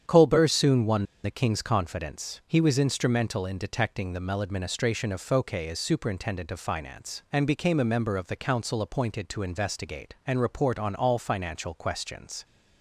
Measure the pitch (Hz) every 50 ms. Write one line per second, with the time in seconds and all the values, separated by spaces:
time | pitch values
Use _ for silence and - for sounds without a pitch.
0 | _ - - 170 160 127 160 160 165 147 - - - 143 135 123 110 107 110 104
1 | 101 - _ _ - 101 - - 131 117 107 - - - 120 101 90 - - 90
2 | 85 76 - - - - - - _ _ - 165 160 156 127 131 143 135 - -
3 | - 131 120 120 117 107 - 107 92 92 95 92 104 - - - 113 - _ -
4 | 98 92 90 90 90 92 98 101 104 92 101 95 90 - - - - 117 107 -
5 | - 107 98 92 - - 135 131 127 - - 90 80 80 85 - - - 165 -
6 | - 120 95 87 - 110 98 90 82 78 92 - - - 90 80 73 65 - -
7 | - - - - _ _ - 139 143 139 147 - - 180 170 151 123 113 117 120
8 | 113 110 101 95 90 - - - - - 131 117 107 - - 113 104 - - 143
9 | 123 110 - 113 95 - - 110 98 90 87 104 104 95 - - - 76 78 69
10 | - _ - _ _ - 131 127 123 117 - - 147 131 117 - 107 104 98 -
11 | 127 127 123 117 - - 120 98 90 85 80 - - 87 82 _ - 95 87 -
12 | - - - - - - - - - _ _ _ _ _ _ _